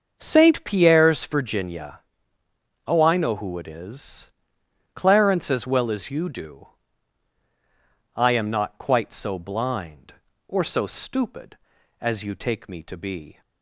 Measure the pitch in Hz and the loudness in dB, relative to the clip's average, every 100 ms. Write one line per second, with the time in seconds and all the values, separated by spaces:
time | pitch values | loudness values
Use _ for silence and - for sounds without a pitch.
0 | _ _ - 311 330 - - 196 170 160 | _ _ 2 6 6 4 -2 4 6 8
1 | 160 156 - 147 120 104 92 82 73 - | 6 2 -2 -4 -2 -4 -4 -8 -12 -16
2 | _ _ _ _ _ _ _ _ - 165 | _ _ _ _ _ _ _ _ -2 2
3 | 156 180 147 104 101 87 80 80 92 131 | 4 2 -2 -2 -6 -8 -10 -12 -12 -12
4 | - - - _ _ _ _ _ _ - | -16 -18 -20 _ _ _ _ _ _ 0
5 | 185 208 202 185 - 127 127 131 120 107 | 4 6 4 2 0 -2 0 0 0 -4
6 | - 139 175 113 78 69 - _ _ _ | -4 -6 -4 -8 -12 -14 -20 _ _ _
7 | _ _ _ _ _ _ _ _ _ _ | _ _ _ _ _ _ _ _ _ _
8 | _ - 123 120 107 110 104 _ - 123 | _ 0 2 2 0 -2 -4 _ 0 0
9 | 101 - 107 92 87 101 127 117 82 73 | 0 -8 -6 -6 -6 -4 -4 -4 -8 -16
10 | - _ _ _ _ 190 170 131 101 - | -20 _ _ _ _ -4 -2 -2 -4 -8
11 | - 262 240 - 57 - _ _ _ _ | -6 -4 -4 -8 -18 -20 _ _ _ _
12 | 120 110 101 98 120 110 - 87 - 87 | -4 -4 -6 -6 -4 -6 -8 -14 -12 -10
13 | 98 90 73 _ _ _ | -8 -8 -12 _ _ _